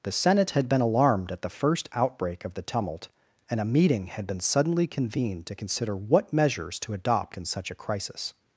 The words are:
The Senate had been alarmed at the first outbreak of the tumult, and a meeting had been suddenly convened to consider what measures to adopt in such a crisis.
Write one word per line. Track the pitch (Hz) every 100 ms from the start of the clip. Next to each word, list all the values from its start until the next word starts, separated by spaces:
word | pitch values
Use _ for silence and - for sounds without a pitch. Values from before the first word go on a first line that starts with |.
The | 101
Senate | - 175 202 190
had | 143 127
been | 135
alarmed | 117 113 139 101 90
at | 90
the | 90
first | - 143 165 -
outbreak | 123 127 - 90 87
of | 95
the | 92
tumult, | 90 120 95 82 - _ _ _ _
and | 113
a | 107
meeting | 135 175 107 92
had | - 98
been | 95
suddenly | - 139 156 170 170
convened | - 120 127 120 90 80
to |
consider | 98 104 - 110 98
what | 104 170 208
measures | 156 151 98 82 -
to | -
adopt | 101 123 113 98 -
in | 85
such | - -
a | 92
crisis. | - 104 - - - _ _